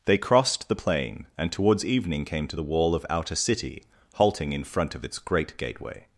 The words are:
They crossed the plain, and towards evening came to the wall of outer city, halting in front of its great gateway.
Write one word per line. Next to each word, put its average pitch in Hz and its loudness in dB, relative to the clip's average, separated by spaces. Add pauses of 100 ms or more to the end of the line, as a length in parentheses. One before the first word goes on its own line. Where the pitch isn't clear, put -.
They 101 6
crossed - 2
the - 0
plain, 69 -2 (100)
and 85 -2
towards 101 4
evening 90 0
came 76 -4
to 76 -10
the 80 -4
wall 80 2
of 80 -4
outer 82 -4
city, - -2 (280)
halting 90 2
in 71 -4
front 82 -2
of - -10
its - -8
great - -2
gateway. - -10 (120)